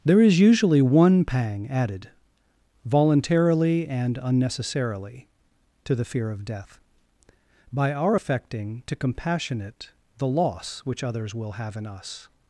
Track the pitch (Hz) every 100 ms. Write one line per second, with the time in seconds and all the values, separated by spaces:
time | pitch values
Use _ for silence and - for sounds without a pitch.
0 | 143 196 226 175 208 226 196 147 131 151
1 | 175 185 170 131 113 101 107 131 120 95
2 | - _ _ _ _ _ _ _ 120 147
3 | 151 147 - 170 170 160 165 165 160 127
4 | 123 123 127 127 127 - 117 143 123 98
5 | 101 120 _ _ _ _ _ _ - 123
6 | 120 127 110 101 101 104 - - _ _
7 | _ _ _ _ _ _ _ 127 139 143
8 | 175 214 - 127 _ 117 104 117 - -
9 | 135 - 170 170 - 117 98 _ - _
10 | _ - 135 139 170 - - - 135 120
11 | 131 113 107 113 107 101 110 107 107 98
12 | - - - _